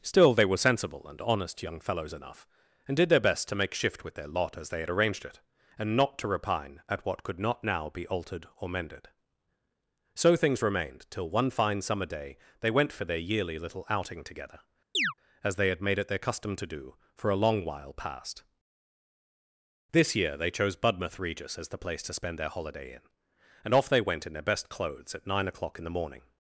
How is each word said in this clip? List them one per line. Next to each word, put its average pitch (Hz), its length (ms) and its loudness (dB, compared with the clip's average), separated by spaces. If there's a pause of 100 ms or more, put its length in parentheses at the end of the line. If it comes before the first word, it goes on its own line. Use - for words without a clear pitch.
Still, 170 320 8
they 107 120 8
were 92 120 4
sensible 110 500 2
and - 140 -14
honest 101 400 0
young 82 180 -6
fellows 87 340 -4
enough, 67 340 -14 (400)
and 135 100 -2
did 170 120 4
their 160 100 8
best 104 280 2
to - 80 -4
make 98 180 0
shift - 300 -2
with 80 120 -10
their 76 120 -10
lot 80 300 -2
as 78 120 -12
they 85 100 -4
had 80 100 -4
arranged 101 360 0
it, - 140 -14 (380)
and 107 180 -2
not 139 240 2
to - 80 -4
repine 80 520 -2 (100)
at - 160 -4
what - 180 -4
could 87 160 -6
not 110 240 -2
now 85 260 -2
be - 180 -8
altered 87 400 -6 (100)
or 95 100 -8
mended. 87 420 -6 (1040)
'So 170 200 6
things 143 280 2
remained 85 480 -2
till 87 180 -6
one 120 220 2
fine 104 300 2
summer 95 260 -2
day 73 300 -10 (240)
they 113 100 0
went 143 200 2
for - 140 -6
their 85 120 -2
yearly 87 420 -2
little 85 300 -8
outing 90 340 -4
together, - 360 -14 (840)
as 98 140 0
they 98 140 4
had 92 120 -2
made 98 160 2
it 98 100 -2
their 98 100 0
custom - 380 -2
to 95 100 -6
do 71 300 -10 (180)
for - 160 0
a 98 60 4
long 107 280 4
while 71 300 -8
past. - 500 -10 (1500)
This 160 220 6
year 80 220 2
they 82 140 0
chose 101 260 0
Budmouth 92 420 0
Regis 82 400 -6
as 82 120 -10
the - 80 -8
place 85 260 -6
to 90 100 -10
spend 85 240 -6
their 78 120 -2
holiday 71 420 -8
in; 64 80 -18 (640)
and 110 100 2
off 135 140 6
they 123 140 4
went 85 240 -2
in 80 80 -10
their 76 80 -6
best 101 260 -2
clothes 71 460 -6
at - 120 -12
nine 98 220 0
o'clock - 300 -8
in 82 80 -10
the 85 100 -6
morning. 73 280 -4 (260)